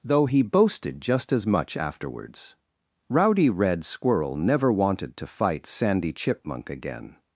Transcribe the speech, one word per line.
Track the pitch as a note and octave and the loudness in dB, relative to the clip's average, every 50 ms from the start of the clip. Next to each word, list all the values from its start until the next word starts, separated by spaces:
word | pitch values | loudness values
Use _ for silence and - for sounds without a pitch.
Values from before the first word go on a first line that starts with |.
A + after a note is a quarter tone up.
| - | 0
Though | A#2+ C#3+ D3 D3 | 2 2 4 4
he | B2+ C3+ C#3 | 4 4 2
boasted | B2 G2+ - F#3 A3 G#3+ - - - - C2+ C#2+ | 2 4 4 4 4 4 2 -4 -8 -8 -8 -6
just | - - B2 B2+ - - | -2 0 0 0 0 0
as | C3+ A#2+ G2+ | -2 0 2
much | G#2+ G2+ E2+ C#2+ - - | 2 2 2 0 -2 -6
afterwards, | - D#2+ D2 - - - C2+ A#1+ A1+ A1 A1+ G#1+ - - - - _ _ _ _ _ _ _ _ _ _ _ | -6 -6 -6 -6 -8 -10 -10 -10 -10 -12 -14 -16 -18 -20 -20 -20 _ _ _ _ _ _ _ _ _ _ _
Rowdy | A#2+ D#3 F#3+ A3 G#3+ G3 E3 B2+ | 0 2 2 4 4 4 4 4
Red | G2 F2 G2+ F#2+ F2 E2 E2 | 4 2 2 2 2 -2 -4
Squirrel | - - - - B2+ A#2 E2+ D2+ C2+ C2+ | -10 -12 -2 0 2 2 2 0 -2 -2
never | D2 E2 A#2 C#3+ C#3+ C3+ B2+ | 0 0 2 2 2 2 2
wanted | A2 F#2+ G2 G2 F#2+ - - B1+ - | 2 2 2 2 0 -2 -6 -10 -10
to | - - | -12 -14
fight | - - - A2 F#2+ E2 C#2+ - | -14 -4 -2 0 0 0 -2 -8
Sandy | - - - A#2+ G#2 F#2+ F#2+ E2+ E2 | -12 -4 -2 0 2 2 2 0 -2
Chipmunk | D2 - - C#3 B2 - _ D#2 C2 B1 - - | -6 -4 -4 -4 -4 -4 _ -10 -10 -10 -8 -10
again. | C#2+ C2+ - C#2+ B1 A1+ A1+ A1 - _ _ _ _ | -12 -10 -10 -10 -10 -10 -14 -18 -20 _ _ _ _